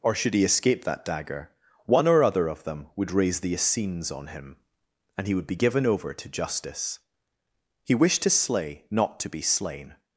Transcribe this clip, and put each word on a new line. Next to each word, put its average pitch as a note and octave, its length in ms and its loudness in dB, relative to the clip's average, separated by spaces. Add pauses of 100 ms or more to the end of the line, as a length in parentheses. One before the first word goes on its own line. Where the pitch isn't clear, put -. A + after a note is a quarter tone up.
Or A2 140 0
should A2 180 -2
he G2+ 100 4
escape - 400 2
that - 220 -6
dagger, D2+ 460 -6 (340)
one C3 220 4
or E3 160 6
other F#2+ 240 2
of D#2 160 -6
them D2+ 320 -8
would F#2+ 160 -2
raise F#2 300 2
the F2+ 120 -2
Essenes F2 580 -2
on C#2+ 160 -10
him, C#2+ 300 -14 (600)
and G2 100 -6
he G2 80 2
would F2+ 120 -2
be F#2+ 80 -4
given A#2+ 340 2
over F2+ 280 0
to - 140 -14
justice. - 720 -6 (840)
He B2+ 100 2
wished D#3 280 4
to G3+ 80 2
slay, D#2+ 600 -2
not G#2+ 300 0
to D#2 100 -8
be D#2 120 -8
slain. C#2+ 540 -4 (200)